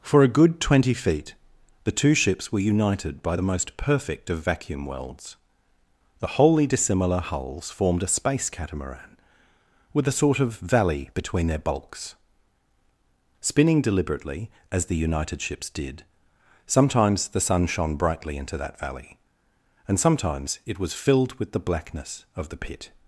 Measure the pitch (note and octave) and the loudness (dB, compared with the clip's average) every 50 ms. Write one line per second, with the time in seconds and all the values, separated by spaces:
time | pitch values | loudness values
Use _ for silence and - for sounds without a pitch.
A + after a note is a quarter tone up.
0 | _ - - C#3+ C#3 B2+ A2 C#3 D#3+ E3+ E3 - - - D3 C3+ B2 B2+ A#2+ - | _ 6 6 6 6 8 8 6 6 6 6 0 2 4 4 4 4 2 -2 0
1 | - F#2+ D#2+ D2+ - - - _ _ _ _ _ _ _ _ _ _ A2 - - | 0 0 0 0 -6 -12 -20 _ _ _ _ _ _ _ _ _ _ -4 -2 2
2 | - D3 D3+ - - G2+ F2+ - - - - G2+ G2 G#2+ G#2 G#2+ G#2+ G2+ G2+ F#2+ | 4 4 4 4 2 0 0 -2 -4 -4 -4 0 2 2 2 4 2 2 0 -2
3 | - D#2 C#2+ - - E2+ E2+ F2+ F#2 G2 F#2 F2 - - _ - - C#3+ D3 C3+ | -4 -10 -10 -6 -4 -4 -2 0 0 0 0 -2 -4 -6 _ -6 0 0 0 0
4 | - - D2+ - _ - F2 D#2+ D#2 F2+ - - - - D2+ C#2+ C#2+ C#2 C2+ C2 | 0 -6 -10 -8 _ -6 -6 -2 -2 -2 -2 -2 -6 -10 -10 -8 -8 -8 -8 -10
5 | B1+ B1+ B1 - - - - _ _ _ _ _ _ _ _ _ _ _ _ _ | -10 -12 -14 -16 -18 -20 -20 _ _ _ _ _ _ _ _ _ _ _ _ _
6 | _ _ _ _ - - - - C#3+ D#3+ E3 D#3 D3 C3+ C3+ - - - G2 F#2 | _ _ _ _ -8 -4 2 4 6 6 6 4 2 2 0 -2 0 0 2 2
7 | F#2 F2+ F2+ F2+ E2+ - - C#2 C2 C2 C2+ D#2+ - - - - G2+ F2+ F2 F2 | 2 2 0 -2 -2 -4 -6 -8 -6 -8 -10 -12 -12 -14 -4 0 2 2 2 2
8 | F#2 F2 - - - C#3 C#3 B2+ - - - - D#2+ - - D2 C2+ C2+ C2 - | 0 -2 -4 -2 -2 -2 -2 -2 -6 -6 -8 -8 -10 -10 -8 -10 -10 -10 -12 -14
9 | - - - _ _ _ _ _ _ _ _ _ _ _ _ _ _ _ - D3 | -18 -20 -20 _ _ _ _ _ _ _ _ _ _ _ _ _ _ _ -2 0
10 | C#3 C#3+ C3 - D3+ D3 C3 - C#3 A#2 A2 - F#2 F2 B2+ A#2 G2+ F2 D2+ C#2+ | 0 0 0 2 2 2 4 2 0 0 -2 -8 -2 2 2 2 4 2 0 -2
11 | C2+ - _ - - - - F2+ E2 D#2+ D#2+ D#2 - D#2 C#2 C2+ - _ - - | -6 -6 _ -8 -6 -2 -2 0 0 0 0 -2 -2 -4 -4 -4 -8 _ -18 -16
12 | - - - _ _ _ _ _ _ _ _ _ _ _ _ _ _ _ _ _ | -16 -16 -18 _ _ _ _ _ _ _ _ _ _ _ _ _ _ _ _ _
13 | _ _ _ _ _ _ _ _ - - - D3 D3+ E3 D#3+ D3+ A#2 A#2 G2+ F#2 | _ _ _ _ _ _ _ _ -8 0 2 4 4 6 4 4 2 2 2 0
14 | E2 - D2+ C#2 - D2+ C#2 D#2+ A2 - _ _ _ _ - F#2 E2+ - F2+ E2 | 0 -2 -4 -6 -6 -10 -8 -8 -10 -12 _ _ _ _ -4 -4 -2 0 -2 0
15 | E2 D#2+ D#2+ D#2 D2+ - - C#2+ - - - - - - _ - C#2+ C2 C2+ D#2 | 0 0 0 0 -2 -4 -6 -8 -8 -8 -8 -10 -10 -10 _ -8 -8 -8 -10 -14
16 | - _ _ _ _ _ _ _ _ _ _ _ _ - - C3 C#3 C3+ - B2 | -20 _ _ _ _ _ _ _ _ _ _ _ _ 2 4 4 4 4 4 4
17 | G#2+ G#2 G2+ F#2 - - - F#2 - - F#2 F2+ F2+ E2 - - E2 D#2 D2+ D2 | 4 4 4 0 -2 -4 -4 -4 0 2 2 2 2 2 0 -2 -2 -2 0 0
18 | F2 E2 E2 - - D#2+ D2 C#2 C2+ - - C#2 C#2+ C#2+ - - D2 C#2 C2 C2 | 0 0 0 -2 -8 -10 -8 -8 -8 -8 -8 -8 -8 -10 -10 -10 -10 -10 -10 -12
19 | C2 - - _ _ _ _ _ _ _ _ _ _ _ _ _ _ - G2 F#2+ | -16 -20 -20 _ _ _ _ _ _ _ _ _ _ _ _ _ _ -2 -2 2
20 | - E3 D#3+ C#3 - E2+ C#2+ C2+ C#2+ - - - _ A2 G2 F#2 F#2+ E2 - - | 4 2 2 2 0 -4 -4 -4 -6 -8 -10 -10 _ -10 -6 -6 -6 -6 -6 -2
21 | - - C3+ C3 B2+ B2+ - - G#2 - - G#2+ - - F2 D#2+ - - - D#2+ | 2 2 4 4 2 -2 -4 -10 -10 -6 -6 -4 -2 -2 -4 -4 -4 -8 -12 -12
22 | - - - - - _ _ - D#2+ D#2 E2 - - - C#2+ - - - _ _ | -10 -12 -16 -16 -18 _ _ -12 -10 -10 -10 -10 -10 -12 -10 -14 -16 -20 _ _
23 | _ | _